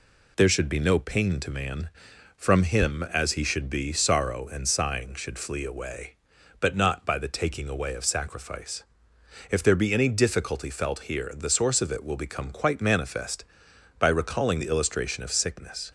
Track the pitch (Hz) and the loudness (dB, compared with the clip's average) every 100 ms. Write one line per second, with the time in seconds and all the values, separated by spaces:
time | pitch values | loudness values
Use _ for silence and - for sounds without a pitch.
0 | _ _ _ - 95 - 73 78 80 87 | _ _ _ 4 6 6 0 2 2 2
1 | - 107 104 76 - 69 67 67 85 - | 2 0 0 -2 -4 -6 -6 -6 -8 -12
2 | - - - _ - 95 87 107 78 73 | -20 -20 -20 _ 6 6 8 4 4 0
3 | 82 78 78 - 73 - 67 71 69 76 | -2 0 0 0 -2 -2 -2 -4 -2 0
4 | - 78 64 60 67 71 67 - 73 65 | 2 2 2 -4 -8 -4 -2 0 0 -4
5 | 62 67 - 64 - 71 67 62 64 62 | -6 -10 -10 -10 -6 -6 -6 -8 -10 -10
6 | - _ _ _ - _ 95 95 95 - | -14 _ _ _ -20 _ 0 4 2 2
7 | - 71 71 - 76 - 71 67 69 62 | -2 -2 -4 -2 -2 -2 -8 -6 -4 -2
8 | - 80 73 - - - - - - _ | -2 -2 -6 -12 -12 -12 -10 -14 -14 _
9 | _ _ _ - - 98 - 92 107 104 | _ _ _ -20 -2 4 6 6 4 4
10 | 135 107 117 - - 71 69 - 80 69 | 2 4 4 2 -2 -6 -6 -4 -4 -4
11 | - 73 64 73 71 - 120 131 87 65 | -4 -6 -4 -6 -2 2 2 2 0 -4
12 | 71 71 73 - 69 - 151 - 107 101 | -4 -6 -6 -8 -8 0 0 2 2 2
13 | 69 58 - - - _ - - - _ | 0 -8 -8 -10 -12 _ -20 -20 -20 _
14 | 82 80 78 - 127 80 76 78 76 - | 4 4 0 0 0 0 2 0 0 -2
15 | 62 - 64 - - - 62 - - | -4 -6 -2 -2 -2 -6 -14 -12 -12